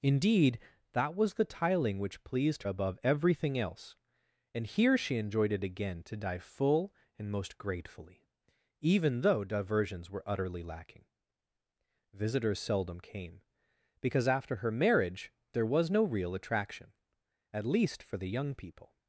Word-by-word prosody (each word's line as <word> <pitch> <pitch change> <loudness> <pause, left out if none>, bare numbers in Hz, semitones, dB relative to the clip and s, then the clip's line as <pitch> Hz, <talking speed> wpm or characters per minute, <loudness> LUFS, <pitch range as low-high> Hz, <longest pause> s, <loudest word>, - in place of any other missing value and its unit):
Indeed 140 - +5 0.3
that 150 +3 0
was 215 -1 +2
the 220 - +3
tiling 170 - 0
which 100 -1 -6
pleased 145 +4 0
above 95 -1 -2
everything 145 0 +3
else, 105 -9 -5 0.6
and 115 -1 -4
here 235 - +5
she 140 - -1
enjoyed 105 -1 +1
it 100 -1 -1
again 95 -2 -5
to 110 - -10
die 95 -4 -4
full 150 - +1 0.2
and 105 -1 -7
most 100 -2 -5
gratefully, 95 -4 -9 0.5
even 155 -6 +3
though 105 - +4
diversions 100 -3 -2
were 100 +1 -9
utterly 95 -3 -3
lacking. 80 -1 -14 1.1
Visitors 110 0 -1
seldom 95 -5 -2
came, 95 -1 -12 0.6
because 130 -1 +1
after 130 0 +1
her 115 +2 -2
marriage 95 -5 +2 0.2
there 115 -2 +1
was 165 +7 +2
no 210 +2 +5
real 95 - -1
attraction, 95 - -4 0.6
at 105 +1 -5
least 200 - +1
for - - -8
the 95 -1 -6
young 140 +5 -3
people. 90 - -18
110 Hz, 145 wpm, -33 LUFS, 95-145 Hz, 1.1 s, Indeed